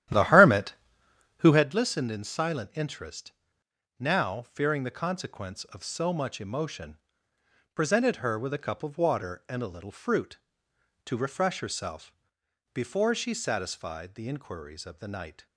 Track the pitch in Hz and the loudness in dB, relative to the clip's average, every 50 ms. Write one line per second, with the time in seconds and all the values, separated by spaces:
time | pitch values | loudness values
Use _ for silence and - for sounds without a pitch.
0 | _ - - 107 95 - 147 180 202 143 104 101 - - - _ _ _ _ _ | _ 2 4 4 6 10 10 10 12 10 10 4 0 -4 -14 _ _ _ _ _
1 | _ _ _ _ _ _ _ _ - 165 143 151 147 135 151 214 247 - - 156 | _ _ _ _ _ _ _ _ 6 8 8 8 6 4 2 0 0 0 -2 -2
2 | 131 117 110 101 104 - - - 160 165 165 135 101 90 _ 156 151 147 - - | -2 -2 -4 -6 -8 -8 -4 -4 -2 -2 -2 -4 -6 -8 _ -6 -6 -6 -6 -12
3 | 85 78 - - - - _ _ _ _ _ _ _ _ _ _ _ _ _ _ | -12 -12 -12 -14 -16 -18 _ _ _ _ _ _ _ _ _ _ _ _ _ _
4 | 120 143 180 190 131 95 95 117 120 - _ - 143 147 151 143 131 127 - - | -2 0 2 2 2 0 -4 -8 -10 -12 _ -2 0 0 0 0 -2 -6 -6 -4
5 | 165 175 190 180 - - - - 101 92 95 - - - - - - - - - | -4 -4 -4 -6 -8 -12 -10 -10 -10 -10 -10 -12 -14 -14 -14 -14 -12 -10 -6 -4
6 | 165 180 180 156 135 117 - - 107 95 113 143 160 147 - - 85 76 78 _ | -2 -2 -2 -2 -4 -4 -6 -8 -8 -6 -4 -6 -6 -6 -8 -12 -12 -14 -14 _
7 | _ _ _ _ _ _ _ _ _ _ _ _ _ _ _ - 160 - 202 233 | _ _ _ _ _ _ _ _ _ _ _ _ _ _ _ -2 0 2 2 2
8 | 247 254 - - - 120 110 110 120 139 139 143 - - 104 - - 151 143 - | 4 2 -2 0 -2 -4 -2 -2 -4 -4 -6 -4 -4 -6 -6 -4 -6 -10 -2 0
9 | 170 165 131 104 92 90 90 - _ - 127 123 123 98 85 87 92 101 - - | 2 2 2 0 -2 -6 -10 -10 _ -8 -6 -6 -4 -6 -8 -12 -14 -14 -16 -8
10 | - 247 233 165 104 - - _ _ _ _ _ _ _ _ _ _ _ _ _ | -2 0 0 0 0 -4 -14 _ _ _ _ _ _ _ _ _ _ _ _ _
11 | _ - 127 110 127 139 - - 185 185 - - - - - - 101 90 78 - | _ -6 -4 -4 -4 -4 -2 0 0 0 0 -4 -8 -6 -6 -6 -6 -8 -8 -10
12 | - - _ _ _ _ _ _ _ _ _ _ _ _ _ 127 120 - - 190 | -16 -20 _ _ _ _ _ _ _ _ _ _ _ _ _ -6 -6 -2 0 0
13 | 208 226 233 226 - 247 226 - - 139 113 101 92 85 - - - 87 80 80 | 2 2 2 0 -2 -4 -6 -4 -2 -2 0 -2 -2 -4 -8 -8 -8 -8 -8 -8
14 | 85 92 98 - 110 123 143 143 - - 95 85 73 73 76 78 - 90 78 _ | -10 -12 -12 -10 -8 -8 -8 -8 -8 -10 -10 -10 -10 -14 -14 -14 -14 -14 -14 _
15 | 113 101 101 95 87 78 - - - _ _ | -10 -10 -8 -8 -10 -10 -14 -20 -20 _ _